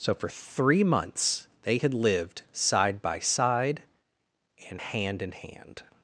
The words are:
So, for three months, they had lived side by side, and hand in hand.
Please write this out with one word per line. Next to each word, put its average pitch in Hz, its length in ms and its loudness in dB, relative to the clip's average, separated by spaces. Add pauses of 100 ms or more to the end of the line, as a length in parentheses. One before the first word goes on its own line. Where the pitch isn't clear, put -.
So, 107 140 0
for - 140 -4
three 147 540 2
months, 110 640 0 (140)
they 113 160 0
had 135 180 0
lived 98 500 0 (100)
side 101 480 2
by 82 180 -2
side, 127 600 0 (880)
and 90 100 -10
hand 101 420 -4
in 92 100 -6
hand. - 500 -16 (220)